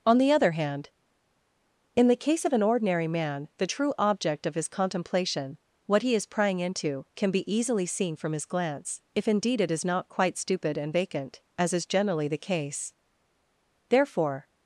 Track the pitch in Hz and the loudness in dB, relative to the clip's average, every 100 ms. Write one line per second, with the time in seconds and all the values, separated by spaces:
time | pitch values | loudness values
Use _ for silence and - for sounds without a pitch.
0 | - 240 269 294 196 160 147 143 - _ | 4 4 6 4 4 2 -4 -4 -10 _
1 | _ _ _ _ _ _ _ _ _ - | _ _ _ _ _ _ _ _ _ 4
2 | 247 247 277 320 339 247 208 240 214 170 | 4 4 2 0 2 2 2 2 2 0
3 | 165 165 156 143 147 - 185 - 285 - | 0 -2 -2 -4 -10 -6 -4 -2 -2 0
4 | 208 202 165 151 165 156 160 - 190 175 | 0 0 -2 -2 -4 -4 -6 -2 -2 -2
5 | 165 185 180 160 135 - _ _ - 202 | -2 -2 -2 -4 -8 -12 _ _ 0 2
6 | 254 220 - - 202 185 175 185 156 135 | 2 0 -2 -2 0 0 -2 -2 -4 -4
7 | - - 196 185 - 214 247 220 180 - | -10 -2 0 0 0 -2 0 0 -2 -2
8 | 185 156 156 156 - 180 170 143 - - | -4 -2 -4 -4 -4 -4 -4 -6 -10 -14
9 | _ - 226 208 226 247 175 160 180 180 | _ -2 2 2 2 0 0 0 0 -2
10 | - - 185 - - 185 - 151 147 170 | -4 0 0 0 -4 -2 -2 -4 -2 -2
11 | 190 151 135 - _ - 175 180 - 190 | -2 -6 -8 -14 _ -2 0 0 0 0
12 | 208 160 147 151 - 175 143 - - _ | 0 0 -2 -4 -4 -4 -4 -10 -12 _
13 | _ _ _ _ _ _ _ _ _ 247 | _ _ _ _ _ _ _ _ _ 2
14 | 277 - 151 135 - _ | 2 0 -2 -2 -12 _